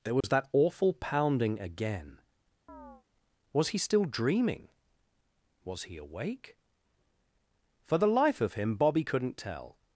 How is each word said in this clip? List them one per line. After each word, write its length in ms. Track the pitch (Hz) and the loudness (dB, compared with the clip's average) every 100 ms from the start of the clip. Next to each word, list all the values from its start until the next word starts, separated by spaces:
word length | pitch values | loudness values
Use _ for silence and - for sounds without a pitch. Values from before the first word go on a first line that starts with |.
There 120 | - | 0
was 140 | 123 - | 0 2
that 180 | 135 - | 0 2
awful 400 | 139 165 - 190 | 2 2 2 0
pounding 640 | 185 - 147 147 135 110 107 | 0 -2 0 2 2 2 0
again! 600 | 92 82 110 98 71 65 _ _ _ _ - 139 113 107 _ _ _ _ _ | -6 -4 -4 -4 -8 -18 _ _ _ _ -20 -18 -16 -20 _ _ _ _ _
Was 160 | 139 156 | -2 0
he 100 | 190 | -2
still 260 | - 208 | 0 2
dreaming? 640 | 180 110 120 208 233 104 - _ _ _ _ _ _ _ _ _ | 2 0 0 2 0 -2 -12 _ _ _ _ _ _ _ _ _
Was 200 | 90 92 | -12 -10
he 120 | - 82 | -10 -14
awake? 600 | 73 85 156 262 - _ _ _ _ _ _ _ _ _ _ _ _ _ | -12 -8 -6 -8 -14 _ _ _ _ _ _ _ _ _ _ _ _ _
For 140 | _ 165 | _ 2
the 80 | 208 | 4
life 340 | 233 294 - | 4 2 2
of 140 | 107 | -2
him 220 | - 107 104 | 0 -2 2
Bobby 280 | 151 151 | 2 2
couldn't 320 | 151 131 127 - | 0 -2 -2 -6
tell. 400 | 104 76 62 _ _ | -10 -10 -12 _ _